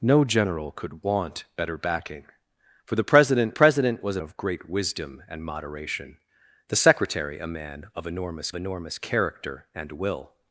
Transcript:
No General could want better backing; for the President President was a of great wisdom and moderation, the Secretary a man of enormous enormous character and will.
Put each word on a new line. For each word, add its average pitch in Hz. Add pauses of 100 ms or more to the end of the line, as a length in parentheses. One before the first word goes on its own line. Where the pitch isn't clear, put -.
No 139
General 95
could 80
want 98 (120)
better 82
backing; 82 (600)
for -
the 107
President 127
President 131
was 98
a 92
of 80
great 90
wisdom 82
and 80
moderation, 76 (480)
the -
Secretary 87
a 82
man 76
of 82
enormous 87
enormous 90
character 73
and 76
will. 78 (200)